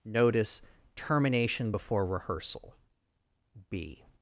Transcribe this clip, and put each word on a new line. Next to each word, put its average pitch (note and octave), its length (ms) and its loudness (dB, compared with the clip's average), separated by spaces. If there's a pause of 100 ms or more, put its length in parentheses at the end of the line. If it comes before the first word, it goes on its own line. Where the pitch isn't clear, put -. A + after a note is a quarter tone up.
Notice A#2 580 2 (340)
Termination B2 760 0
Before G2+ 360 -2
Rehearsal - 680 -4 (960)
B. D#2+ 340 -8 (180)